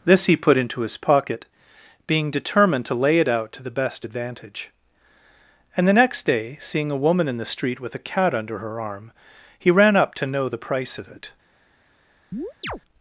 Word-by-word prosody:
This 190 +2 +8
he 175 - +5
put 145 -3 +3
into 125 -1 -3
his 110 - -1
pocket, 140 -6 0 0.6
being 155 -2 0
determined 145 - +2
to - - -2
lay 140 +7 +3
it 165 - +2
out 115 -2 -2
to 135 - -13
the 130 - -9
best 130 +1 -4
advantage; 120 -4 -10 1.1
and 180 +1 +2
the - - +6
next 245 +4 +4
day, 115 +5 -2
seeing 150 -2 +1
a 140 0 -4
woman 170 +1 +2
in 125 -3 -5
the 115 - -7
street 125 +1 -2
with 120 -2 -10
a - - -14
cat 185 -2 0
under 110 0 -6
her 110 +1 -9
arm, 105 0 -10 0.5
he 180 - +3
ran 205 +2 +6
up 190 - +2
to 145 - -4
know 135 -1 -3
the 120 - -7
price 130 +2 -4
of - - -16
it. - - -14
135 Hz, 190 wpm, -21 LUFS, 120-165 Hz, 1.1 s, This